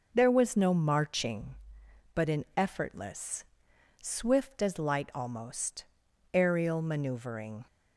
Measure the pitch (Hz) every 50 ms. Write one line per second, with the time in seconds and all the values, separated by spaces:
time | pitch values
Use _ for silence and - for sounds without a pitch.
0 | _ _ - 233 247 254 247 254 247 233 - 208 190 185 180 175 156 151 147 147
1 | 151 - - - - 117 110 101 - 131 131 - - - - - - - - -
2 | _ - _ 175 165 156 151 151 - _ _ 180 196 190 - - 151 - - -
3 | 190 101 - - - - - - - _ _ _ _ _ _ _ _ _ _ _
4 | - - - - - 226 262 277 262 - - - 208 202 180 - 156 147 143 143
5 | 143 - - 143 123 120 120 113 113 123 - - - - _ - - _ _ _
6 | _ _ _ _ _ _ - 185 180 180 175 170 170 165 165 165 160 160 156 147
7 | 143 135 127 117 123 127 117 110 107 107 107 107 127 _ _ _ _ _ _